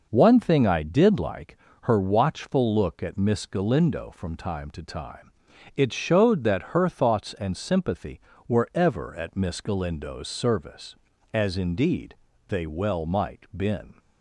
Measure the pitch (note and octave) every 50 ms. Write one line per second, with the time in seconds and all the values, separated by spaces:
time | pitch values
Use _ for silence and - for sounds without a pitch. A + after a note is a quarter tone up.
0 | _ _ - A2 D#3+ G#3+ B3 A#3+ - - E3+ D3 A#2+ G2+ F2 D#2+ D#2+ D#2 F2 C3
1 | F3 G#3+ G3+ A#2 D#2+ G#2 G#2 - C#3+ - - _ _ _ _ _ - - A#2 G#2
2 | F#2+ F#2+ G2+ A2 C3 D#3 - - - - - C#3 B2 A2+ G#2 G#2+ G2+ E2+ - -
3 | F#2+ E2+ - - G2 G#2+ G#2 - - _ - G2+ F#2+ G#2+ B2+ D#3 F3 D#3 F#2 C2+
4 | A1 G#2+ - - - E2 D#2+ - - F#2 E2 D2 D2 D2 - - D#2+ - - D#2+
5 | C#2+ - - - - - _ _ _ _ _ - - - _ - C#3 A#2 - -
6 | - - D#3+ F#3 A3 A#3+ A3+ D#3 A2+ A2 G2 F2+ - - - E3+ F#3 F3 - -
7 | C#3 A#2+ A2 G2+ - - - - G#2 F#2+ F2+ - - - F#3 F#3+ F3+ - F2+ -
8 | - D2 B1+ - _ _ - - _ - A#2+ A#2 A2+ - - E3+ F3+ E3 A2 E2+
9 | B1+ A#1+ D2 E2 D#2+ - _ G2 F#2+ F2+ - - _ - G2+ F#2+ F2+ F2 E2 D2
10 | D2 C#2+ C2 B1+ D2+ - - - - B2 A2+ F2+ - - - - - - - _
11 | _ _ _ _ _ _ - A2+ G#2 G2+ F2 G2 F#2 F2 F2 F2+ C3+ F#3 C#3+ D2
12 | - - - _ _ _ _ _ _ _ G#2+ F2+ E2 D#2 D#2 E2 G2+ G#2 F#2+ E2+
13 | D#2+ D#2+ F2+ G#2 F#2 F2+ - _ - _ - F2 G2 G#2 G#2 E2 - - - _
14 | _ _ _ _